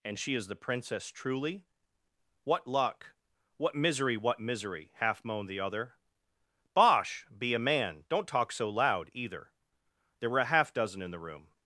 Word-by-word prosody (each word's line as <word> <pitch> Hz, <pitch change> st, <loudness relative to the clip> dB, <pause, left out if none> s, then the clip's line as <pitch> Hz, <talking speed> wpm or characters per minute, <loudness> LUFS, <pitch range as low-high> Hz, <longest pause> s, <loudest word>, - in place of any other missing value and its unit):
"And 105 Hz, -1 st, -7 dB
she 140 Hz, -, -1 dB
is 115 Hz, -6 st, -3 dB
the 100 Hz, -, -8 dB
Princess 125 Hz, +1 st, -4 dB
truly?" 150 Hz, +9 st, -4 dB, 0.8 s
"What -, -, +1 dB
luck!" -, -, -1 dB, 0.4 s
"What -, -, -1 dB
misery 140 Hz, -6 st, +2 dB
what 120 Hz, +3 st, 0 dB
misery!" 105 Hz, -8 st, -5 dB
half 110 Hz, -2 st, 0 dB
moaned 105 Hz, -4 st, -5 dB
the 95 Hz, +1 st, -6 dB
other. 105 Hz, +5 st, -4 dB, 0.8 s
"Bosh! -, -, +6 dB
Be 120 Hz, +3 st, 0 dB
a 120 Hz, -, +2 dB
man! 115 Hz, -, +1 dB
Don't -, -, 0 dB
talk -, -, +1 dB
so -, -, -2 dB
loud, 105 Hz, -, +2 dB
either! 120 Hz, -2 st, -8 dB, 0.7 s
There 115 Hz, -, -1 dB
were 130 Hz, +3 st, +3 dB
a 130 Hz, -, +4 dB
half 155 Hz, +2 st, +5 dB
dozen 95 Hz, -3 st, -2 dB
in 90 Hz, -1 st, -8 dB
the 85 Hz, -, -10 dB
room." 75 Hz, -2 st, -14 dB
115 Hz, 170 wpm, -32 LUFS, 100-130 Hz, 0.8 s, Bosh